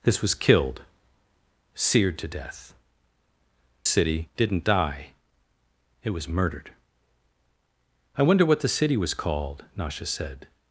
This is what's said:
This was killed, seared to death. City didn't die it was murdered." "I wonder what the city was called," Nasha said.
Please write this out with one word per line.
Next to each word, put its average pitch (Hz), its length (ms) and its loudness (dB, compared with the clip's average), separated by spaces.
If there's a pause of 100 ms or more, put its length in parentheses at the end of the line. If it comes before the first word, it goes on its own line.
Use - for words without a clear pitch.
This - 180 2
was 104 120 0
killed, 73 480 4 (920)
seared 95 440 2
to - 80 -8
death. - 460 -12 (1120)
City 80 520 0
didn't 98 280 0
die 80 480 0 (920)
it 113 80 -4
was 82 180 -6
murdered." 80 440 -4 (1400)
"I 139 60 2
wonder 180 220 6
what 156 160 4
the 131 80 0
city 147 280 0
was 92 180 -2
called," 73 500 -4 (120)
Nasha 78 300 -6
said. 71 420 -10 (240)